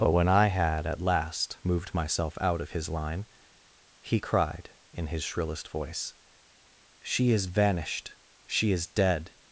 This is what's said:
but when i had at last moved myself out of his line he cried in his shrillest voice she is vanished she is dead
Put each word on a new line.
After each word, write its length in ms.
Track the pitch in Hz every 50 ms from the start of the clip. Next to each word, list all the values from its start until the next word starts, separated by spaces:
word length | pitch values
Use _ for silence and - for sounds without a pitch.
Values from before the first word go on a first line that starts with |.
but 120 | - 82
when 180 | 82 87 87 90
i 160 | 92 101 107
had 400 | 104 90 92 85 80 78 78 80
at 160 | 85 76 -
last 560 | 87 92 90 82 78 80 - - - - - -
moved 320 | - 92 90 87 87 - -
myself 440 | 85 80 78 - - 85 78 - -
out 220 | - 92 87 82
of 80 | 80 -
his 180 | - 85 78 82
line 380 | 82 80 78 78 80 92 107 _ _ _ - - _ _ _ _ _ _ _ _ _ _
he 180 | - - -
cried 540 | 107 - - - 98 82 76 - - - - - _ _ _ -
in 140 | 87 85
his 160 | 76 82 78 -
shrillest 440 | - - 90 82 78 78 - -
voice 460 | - - 78 73 71 82 - - - - _ _ _ _ _ _ _ _ _ _ _ _ _ _ _ _ _
she 320 | - - - - 127 123
is 140 | 113 104 95
vanished 680 | 92 90 104 104 101 95 87 80 - - - - - - - _ _ _ _ _
she 260 | - - - 113 107
is 140 | 95 87 82
dead 460 | - - - 98 92 87 80 82 - - _ _ _